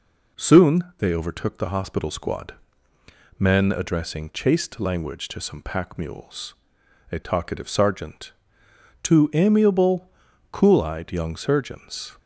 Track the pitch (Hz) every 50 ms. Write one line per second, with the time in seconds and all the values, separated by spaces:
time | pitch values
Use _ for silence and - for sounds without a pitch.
0 | _ _ _ _ _ _ _ - - - 151 175 185 147 151 180 175 - _ _
1 | 107 92 85 82 80 85 - - - 107 - _ 107 92 95 95 95 - - 95
2 | - 78 - - - - - - - - - _ _ _ _ _ _ _ _ _
3 | _ - _ _ _ _ _ _ 92 95 95 98 98 98 - - 87 - 90 85
4 | 85 - - 80 78 78 - - - 131 151 165 - - - - 104 92 90 87
5 | 80 73 65 - - - - 90 - - - 76 - - - 92 87 _ - -
6 | 82 67 57 - - _ - - - - - _ _ _ _ _ _ _ _ _
7 | _ - - 82 _ - 92 87 82 - - 76 73 - - - 101 104 95 -
8 | - 76 - _ - - _ _ _ _ _ _ _ _ _ _ _ _ _ _
9 | - - 170 156 147 151 - 151 185 214 214 214 214 202 190 185 185 185 185 180
10 | - _ _ _ _ _ _ _ _ _ - - 190 202 196 131 82 78 80 80
11 | 85 - 90 87 82 82 82 - - - 143 147 127 - - - - - - -
12 | - - - _ _